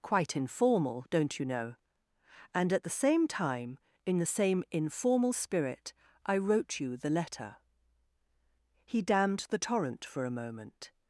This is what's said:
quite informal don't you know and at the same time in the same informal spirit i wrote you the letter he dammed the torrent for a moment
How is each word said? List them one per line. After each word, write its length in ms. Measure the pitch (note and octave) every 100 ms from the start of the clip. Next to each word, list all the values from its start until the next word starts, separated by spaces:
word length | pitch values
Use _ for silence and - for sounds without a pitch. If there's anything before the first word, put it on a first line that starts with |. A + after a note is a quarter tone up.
quite 340 | - G3+ D#3+
informal 680 | D3 C3 - B3 A3 C#3 A#2+ B2+
don't 300 | E3+ C#3+ -
you 60 |
know 300 | C3 B2 A#2 A#2+ _ _ _ _ _ - -
and 200 | F3+ F3+
at 100 | F#3+
the 60 | E3
same 380 | - C4+ E4 D#4+
time 520 | - D#3+ B2+ A#2+ C3 _ _
in 120 | - F#3
the 80 |
same 400 | E3+ - G3 F#3 -
informal 640 | E3 D#3 - B3 B3+ B3
spirit 640 | B3 - F3+ C3+ - - _ _ _ -
i 120 | G3
wrote 420 | G3 G#3+ - -
you 180 | C3+ B2
the 120 | D3+
letter 480 | D#3+ E3 - G#2+ - _ _ _ _ _ _ _ _ _ _ _ _ _
he 160 | A#3
dammed 440 | F3+ G3 G3 G3 -
the 80 | F3
torrent 480 | - A#3+ C#3 A#2 -
for 200 | C#3+ B2+
a 60 |
moment 600 | A#2+ A#2 A2+ G#2+ _ - _